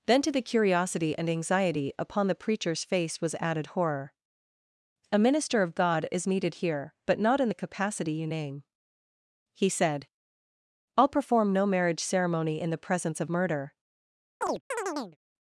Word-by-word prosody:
Then 245 +5 +6
to 315 - +1
the 270 -3 +1
curiosity 185 - +2
and 165 0 -2
anxiety 165 -3 0
upon 200 +4 -1
the 180 - +1
preacher's 175 -5 -2
face 175 -5 -2
was 165 -2 -2
added 160 -2 -2
horror. 150 -5 -2 1.0
"A 205 - +4
minister 250 -1 +4
of 170 -3 -1
God 170 -4 +2
is 180 -1 -2
needed 190 -4 0
here, 155 -4 -3
but 185 - +2
not 235 +6 +4
in 265 -4 +3
the 205 - -1
capacity 190 -2 -3
you 160 +1 -4
name," 145 -3 -6 0.9
he 195 -2 +2
said. 150 -7 0 0.9
"I'll 250 +4 +8
perform 235 -8 +2
no 195 +1 +3
marriage 175 -4 +2
ceremony 165 -4 0
in 170 -1 -2
the 160 - -1
presence 170 -2 -2
of 170 -2 -3
murder." 165 -5 -1
175 Hz, 150 wpm, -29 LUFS, 160-200 Hz, 1.0 s, I'll